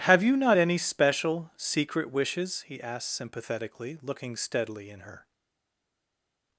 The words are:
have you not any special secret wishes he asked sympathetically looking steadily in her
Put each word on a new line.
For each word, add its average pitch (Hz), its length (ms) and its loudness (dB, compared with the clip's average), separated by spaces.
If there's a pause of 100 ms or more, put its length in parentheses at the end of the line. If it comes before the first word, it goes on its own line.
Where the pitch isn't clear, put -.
have 185 180 8
you 247 120 4
not 254 220 6
any 175 220 4
special 160 800 0
secret 147 540 -2
wishes 139 560 -4
he 131 160 -12
asked 120 320 -8
sympathetically 117 880 -8
looking 127 340 -8
steadily 107 540 -4
in 98 100 -18
her 98 260 -18 (1300)